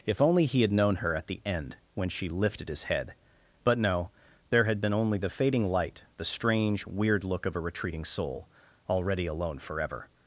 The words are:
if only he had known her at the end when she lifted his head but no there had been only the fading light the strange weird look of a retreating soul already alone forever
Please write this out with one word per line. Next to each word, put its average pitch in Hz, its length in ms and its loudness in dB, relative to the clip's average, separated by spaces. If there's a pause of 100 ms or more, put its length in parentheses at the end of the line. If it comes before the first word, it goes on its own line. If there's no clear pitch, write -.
if 104 160 0
only 170 240 6
he 127 160 2
had 104 120 4
known 104 240 4
her 82 180 -2
at 78 120 -4
the - 180 -8
end 80 320 -4 (180)
when 92 140 -2
she 92 200 -4
lifted 95 400 -2
his 76 160 -4
head 71 300 -2 (500)
but 120 140 4
no 90 320 0 (400)
there 117 140 6
had 107 160 0
been 104 140 0
only 107 240 2
the 92 120 -2
fading 131 400 0
light 90 360 -2 (120)
the - 80 -8
strange 110 640 0
weird 101 380 0
look 92 220 -4
of 87 100 -2
a 87 40 -2
retreating 80 440 -6
soul 71 440 -4 (400)
already 92 380 0
alone 80 320 -4
forever 76 500 -6 (180)